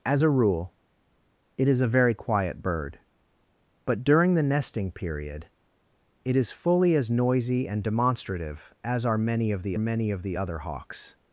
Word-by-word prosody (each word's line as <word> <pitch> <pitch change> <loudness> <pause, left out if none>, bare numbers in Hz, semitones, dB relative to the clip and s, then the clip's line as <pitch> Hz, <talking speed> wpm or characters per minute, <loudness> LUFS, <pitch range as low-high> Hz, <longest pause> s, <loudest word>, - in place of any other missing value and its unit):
As 140 +3 +2
a 160 - +6
rule 100 - +2 0.8
it 135 +1 +2
is 130 -2 +4
a 125 - +3
very 125 0 +4
quiet 100 -5 -2
bird, 80 -6 -4 0.8
but - - -1
during 165 +6 +5
the 155 -4 +2
nesting 120 -9 -1
period 75 -2 -8 0.7
it 130 +1 +1
is 125 -5 +1
fully 175 -1 +3
as 130 -6 0
noisy 125 +1 +1
and 105 +1 -4
demonstrative 105 -10 -2
as 120 +1 -2
are 110 -2 +1
many 115 0 0
of 95 -3 -4
the 95 -1 -4
many 115 -1 -1
of 95 -3 -5
the 95 -2 -5
other 85 -3 -4
hawks. 75 - -9
115 Hz, 165 wpm, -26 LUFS, 95-130 Hz, 0.8 s, a